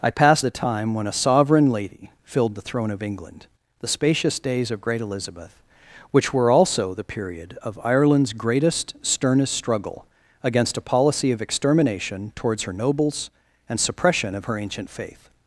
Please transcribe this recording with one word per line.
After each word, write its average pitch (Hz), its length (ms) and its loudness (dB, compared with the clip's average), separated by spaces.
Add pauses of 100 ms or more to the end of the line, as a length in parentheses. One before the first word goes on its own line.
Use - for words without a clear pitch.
I 117 60 0
pass 147 320 6
the 127 100 -2
time 110 440 -4
when 107 140 -2
a 101 60 -6
sovereign 143 580 4
lady 104 400 -6 (100)
filled 113 340 -2
the 101 120 -14
throne 110 220 -4
of 101 120 -6
England, 95 440 -10 (340)
"the - 80 -10
spacious 156 500 0
days 123 320 -4
of 104 120 -6
great 117 180 -2
Elizabeth," 92 640 -10 (500)
which - 220 2
were 123 180 4
also 123 420 4
the 101 120 -8
period 90 560 -10
of 107 200 -8
Ireland's 135 520 4
greatest, 120 680 -2
sternest 135 520 0
struggle 101 520 -4 (380)
against 120 320 2
a 117 60 -4
policy 135 500 2
of 110 80 -2
extermination 107 960 0
towards 110 280 -4
her 92 100 -8
nobles 143 560 -2 (400)
and 117 100 -4
suppression 113 560 0
of 101 80 -6
her 110 140 -4
ancient 104 320 -8
faith. - 400 -14 (160)